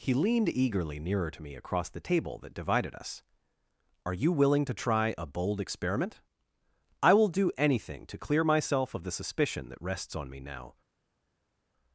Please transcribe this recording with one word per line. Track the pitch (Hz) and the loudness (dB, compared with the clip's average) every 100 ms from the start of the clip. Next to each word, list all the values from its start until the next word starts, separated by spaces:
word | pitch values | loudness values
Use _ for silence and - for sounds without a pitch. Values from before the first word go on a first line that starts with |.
He | - | 2
leaned | 123 202 240 208 | 2 2 2 2
eagerly | 123 127 98 80 76 | 2 2 2 -2 -4
nearer | 82 98 82 | -2 0 0
to | - | -4
me | 73 | -12
across | 67 - 90 85 | -12 -4 -2 -2
the | - - | -8 -2
table | 175 98 55 | -2 -2 -10
that | 64 | -10
divided | 67 82 117 85 - | -8 0 0 0 -10
us. | - - _ _ _ _ _ _ _ _ - | -12 -14 _ _ _ _ _ _ _ _ -6
"Are | |
you | 90 143 | 0 2
willing | 160 139 143 | 4 4 4
to | 143 | 0
try | 110 - 110 110 - | -2 0 2 0 -2
a | 78 | -6
bold | 90 92 101 | -2 -2 -2
experiment?" | 95 - 90 104 196 - _ _ _ _ _ _ _ _ | -4 -4 -2 0 -2 -6 _ _ _ _ _ _ _ _
"I | 147 | 6
will | 208 214 | 8 6
do | 175 196 - | 4 0 2
anything | 147 123 - 71 - | 2 2 -2 -12 -10
to | 92 - | -12 0
clear | 147 160 | 2 4
myself | 156 - 135 131 | 2 2 -2 -2
of | 92 | -6
the | 87 | -6
suspicion | - 95 - 147 - 62 | -6 -6 -2 -2 -2 -10
that | 64 | -8
rests | 90 95 - 90 | -6 -6 -6 -8
on | 67 | -8
me | 67 | -10
now." | 69 65 62 _ _ _ _ _ _ _ _ _ _ _ _ | -10 -12 -14 _ _ _ _ _ _ _ _ _ _ _ _